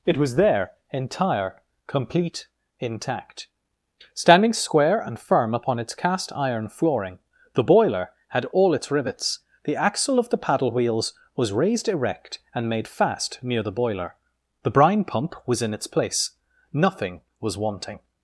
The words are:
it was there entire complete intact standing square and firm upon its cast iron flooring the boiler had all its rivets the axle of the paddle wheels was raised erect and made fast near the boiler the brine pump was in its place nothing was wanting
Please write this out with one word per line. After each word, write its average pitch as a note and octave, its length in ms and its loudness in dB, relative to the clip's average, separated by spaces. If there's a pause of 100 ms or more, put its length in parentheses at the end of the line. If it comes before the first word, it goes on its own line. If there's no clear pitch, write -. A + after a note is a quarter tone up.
it D#3+ 140 0
was C3+ 180 0
there C3+ 360 2 (200)
entire C3 680 -4 (240)
complete D#3 640 -4 (320)
intact - 680 -8 (680)
standing G3 360 6
square D#3+ 480 2
and A#2 200 -8
firm B2 340 2
upon A#2+ 240 -2
its A#2 160 -8
cast F#3 400 -4
iron A#2 360 -4
flooring G#2+ 500 -2 (340)
the B2+ 100 2
boiler C3 500 4 (180)
had B2+ 160 -2
all F#3 280 2
its - 160 -4
rivets C3+ 500 -4 (260)
the D3 100 -2
axle G3+ 420 0
of A#3 120 -2
the A3 80 0
paddle C3 340 0
wheels A#2 400 -2 (240)
was A#2 160 -2
raised G#3 380 0
erect B2+ 500 -4 (140)
and A#2 160 -2
made A2+ 180 -4
fast - 540 -4
near A#2+ 200 -2
the G2+ 140 -6
boiler G#2 400 -2 (460)
the - 80 -2
brine F3+ 340 6
pump - 320 -4 (100)
was A#2 160 0
in G#2+ 120 -2
its - 120 -8
place - 440 -2 (420)
nothing A#2 480 0 (220)
was G2 160 -4
wanting G#2 420 -6 (240)